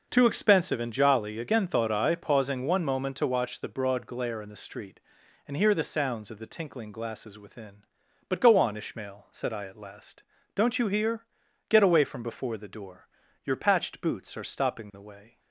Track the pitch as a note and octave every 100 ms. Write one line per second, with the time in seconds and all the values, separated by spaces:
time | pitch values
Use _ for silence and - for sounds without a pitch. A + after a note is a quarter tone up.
0 | _ - A#3+ - - F#3+ - A#2 A#2 A#2
1 | C#3 C3 G#2+ G#2+ A#2+ A3 F#3 B2+ A2+ G#2+
2 | B2+ E3+ - C#3+ C3+ C3 C3 F#3 D3+ C3
3 | C#3 C3 C#3 B2+ B2 - A#2 A#2 C3 B2+
4 | A2+ B2 A#2+ A2+ G#2 G#2 - B2 G2+ -
5 | _ _ _ _ - C#3+ G#3+ F3+ C#3+ D#3+
6 | C#3 A2+ G#2+ G#2 A2 - D#3 C3 G#2+ G#2
7 | A2+ A2 G#2+ G#2 G2+ - G#2+ G#2 _ _
8 | _ _ _ C4+ B3 G3+ A#2+ G#2 - A#2
9 | G2+ G2+ - - B2+ G#2+ G2 G2 G2+ G#2
10 | - - _ _ _ - A#3+ A#3 A3+ G#3
11 | G#3+ A3+ _ _ _ _ _ G#3+ G3 E3+
12 | C#3+ B2+ A#2 - B2+ A2 G2+ G#2+ G2 F2+
13 | _ _ _ _ - C3 - F#3 - -
14 | E3 G#2+ - - G#2 - C3+ - G#2 G2
15 | G#2 G2+ A2 _ _